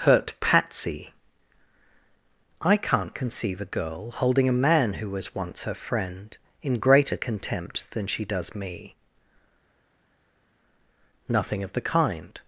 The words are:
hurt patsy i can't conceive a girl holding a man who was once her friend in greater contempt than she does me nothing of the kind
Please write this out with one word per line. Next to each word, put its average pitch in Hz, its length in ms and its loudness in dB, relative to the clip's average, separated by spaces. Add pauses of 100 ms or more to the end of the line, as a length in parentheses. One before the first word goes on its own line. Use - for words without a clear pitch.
hurt - 380 6
patsy - 720 0 (1500)
i 196 160 4
can't 101 380 0
conceive 101 480 -2
a 92 80 -8
girl 85 400 -4
holding 127 400 2
a 123 120 2
man 135 320 4
who 98 180 -6
was 95 240 -6
once 90 280 -6
her 104 120 -4
friend 98 600 -6 (280)
in 123 160 -2
greater 135 380 4
contempt - 760 -4
than 101 160 -4
she 104 180 -4
does 98 300 -6
me 98 420 -10 (2250)
nothing 101 340 0
of 95 120 -8
the 117 100 -2
kind 90 640 -2